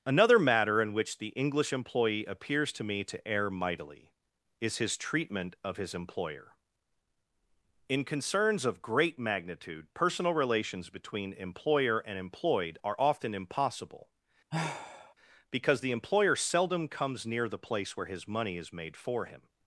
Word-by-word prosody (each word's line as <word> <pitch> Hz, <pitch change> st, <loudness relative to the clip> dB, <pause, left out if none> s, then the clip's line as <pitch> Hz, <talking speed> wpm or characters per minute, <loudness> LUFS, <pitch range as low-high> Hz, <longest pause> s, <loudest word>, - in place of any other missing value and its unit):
Another 220 Hz, -, +9 dB
matter 110 Hz, -, +5 dB
in 105 Hz, -2 st, -1 dB
which 110 Hz, +1 st, -1 dB
the 110 Hz, -, -5 dB
English 145 Hz, +6 st, 0 dB
employee 115 Hz, -5 st, 0 dB
appears 145 Hz, +10 st, -1 dB
to -, -, -8 dB
me 100 Hz, -2 st, -2 dB
to -, -, -10 dB
err 100 Hz, -2 st, +1 dB
mightily 85 Hz, -5 st, -5 dB, 0.5 s
is 110 Hz, -2 st, -2 dB
his 110 Hz, -7 st, +1 dB
treatment 100 Hz, -, -3 dB
of -, -, -5 dB
his -, -, -5 dB
employer. 85 Hz, -1 st, -7 dB, 1.3 s
In 135 Hz, +1 st, +1 dB
concerns 195 Hz, -, +1 dB
of -, -, -1 dB
great 160 Hz, -2 st, +2 dB
magnitude 90 Hz, -7 st, -5 dB
personal 175 Hz, 0 st, +2 dB
relations 110 Hz, -, 0 dB
between 100 Hz, +1 st, -7 dB
employer 110 Hz, +6 st, +1 dB
and 105 Hz, -3 st, -8 dB
employed 90 Hz, -3 st, -1 dB
are 105 Hz, 0 st, -2 dB
often 135 Hz, -5 st, +2 dB
impossible, 115 Hz, +8 st, -4 dB, 1.4 s
because -, -, +3 dB
the 130 Hz, -1 st, -1 dB
employer 195 Hz, -, +4 dB
seldom 175 Hz, -2 st, +2 dB
comes 135 Hz, -6 st, -4 dB
near 115 Hz, 0 st, -1 dB
the -, -, -8 dB
place 100 Hz, -2 st, -4 dB
where -, -, -5 dB
his 95 Hz, -2 st, -9 dB
money 105 Hz, -4 st, -3 dB
is 85 Hz, -1 st, -11 dB
made 80 Hz, -2 st, -10 dB
for -, -, -4 dB
him. -, -, -19 dB
110 Hz, 145 wpm, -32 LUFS, 95-140 Hz, 1.4 s, Another